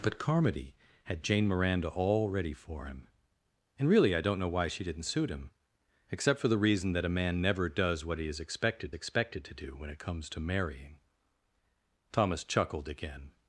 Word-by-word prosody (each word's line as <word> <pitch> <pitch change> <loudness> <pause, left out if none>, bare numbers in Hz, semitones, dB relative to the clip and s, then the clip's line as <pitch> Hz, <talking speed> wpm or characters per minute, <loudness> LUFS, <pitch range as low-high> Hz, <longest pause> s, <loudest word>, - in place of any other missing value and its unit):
But - - -1
Carmody 150 - +1 0.3
had 80 - -6
Jane 105 +5 +3
Miranda 90 -2 +2
all 100 +6 +1
ready 95 -6 -2
for 75 -2 -12
him, 65 -1 -13 0.7
and 140 - +1
really 195 - +7
I 80 - +2
don't 100 +2 0
know 90 - -1
why 90 0 0
she 100 - -5
didn't 85 -2 -7
suit 155 - 0
him, 70 -2 -10 0.6
except 140 -1 +2
for 140 - +2
the 115 -3 +4
reason 100 -3 +3
that 85 0 0
a - - 0
man 90 0 0
never 95 -2 +2
does 85 0 0
what 85 0 -4
he 80 -1 -4
is 75 -1 -6
expected - - -3
expected - - -3
to - - -14
do 65 0 -12
when 75 +2 -11
it 75 +1 -12
comes 80 -4 -7
to - - -8
marrying. 80 -5 -4 1.1
Thomas - - +2
chuckled 75 -1 -1
again. 75 -2 -10
90 Hz, 190 wpm, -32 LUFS, 75-100 Hz, 1.1 s, really